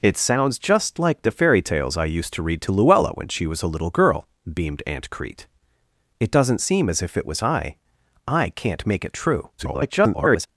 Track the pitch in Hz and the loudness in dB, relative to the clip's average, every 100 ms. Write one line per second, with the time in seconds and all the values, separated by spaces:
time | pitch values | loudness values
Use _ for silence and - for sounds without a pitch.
0 | 101 - - 123 135 123 - 208 - - | 2 2 0 2 0 -2 2 2 0 -2
1 | 170 151 - - 170 107 - 78 67 82 | 0 2 -2 2 4 4 2 -2 -2 -2
2 | 80 82 - - 82 82 - 95 127 196 | -2 -2 -4 -6 -4 -2 0 4 6 4
3 | - - - - 82 82 87 80 82 - | 2 -4 -8 -4 -4 -2 -4 -2 -2 2
4 | 180 78 - _ - 78 80 71 - 69 | 2 2 -6 _ -8 -4 -4 -6 -8 -8
5 | - - - - - _ _ _ _ _ | -10 -10 -12 -12 -20 _ _ _ _ _
6 | _ _ 117 147 131 117 - 190 123 82 | _ _ 2 2 2 0 0 2 2 0
7 | 90 98 - 78 113 151 76 - _ _ | -2 -4 -4 -4 -2 -2 -4 -12 _ _
8 | _ _ - 156 139 - 117 80 - 98 | _ _ -4 -2 -2 -2 -4 -2 -2 -2
9 | - - 170 107 - _ 127 131 143 - | -4 -4 -2 -2 -4 _ -8 -4 -2 2
10 | 214 175 156 156 - | 2 4 4 2 2